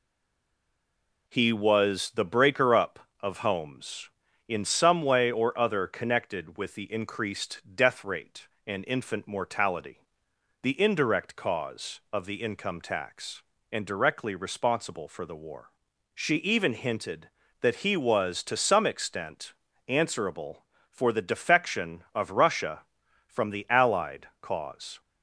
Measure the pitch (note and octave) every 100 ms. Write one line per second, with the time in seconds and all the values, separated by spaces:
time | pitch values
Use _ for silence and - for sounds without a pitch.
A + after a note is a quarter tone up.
0 | _ _ _ _ _ _ _ _ _ _
1 | _ _ _ B2+ A#2 A2 G#2+ G#2 G2+ F#2+
2 | - - F#2 A#2 C#3 C#3 C3 A2 F2 -
3 | _ _ G2+ F2+ A2+ F2+ D2+ C2 - -
4 | - _ _ _ - A2 G2 - E3+ F3
5 | C#3+ B2+ A#2+ A2+ A2+ - A#2 G#2 F2+ -
6 | A#2+ A#2+ - F#2+ D#2+ F2+ F#2+ - G2 A2
7 | A2 - G#2 G2 - - A2+ F#2 B2+ -
8 | G2+ E2+ - - - _ - G2 - B2+
9 | - G#2+ F#2+ G2 F#2 - G2+ F2 C#2 -
10 | _ _ _ _ _ _ B2 C3+ G#3 F3+
11 | B2 F#2+ - - G#2 E2 C#2 B1 - -
12 | _ G#2 F#2 G2+ A2+ G2+ G2+ F2 - F2
13 | C2 - - - _ _ _ A2+ G2 G2
14 | C#3 D#3 A2+ F#2 F#2 - A#2+ A#2 - E2+
15 | D2+ - E2 D#2+ D#2 C2+ - _ _ _
16 | _ - - D3+ F#3 A3+ F3+ A2 B2+ A2
17 | - D#2+ - _ _ _ B2 - G3 G3
18 | B2 G#2+ F#2 F2 - A2 - G3+ F3+ -
19 | - F#2+ D#2+ - - _ _ _ - C3+
20 | E3 - G2 E2 D2 - _ _ _ -
21 | B2 A2 F#2 A2+ - F3 - A2 E2+ E2+
22 | _ A2 F2 G2 D#3+ - D#2+ D2+ _ _
23 | _ _ _ - G#2 G2+ G2 B2 B2 F#2+
24 | D2 C#2 - _ - F2+ C#2+ - - -
25 | _ _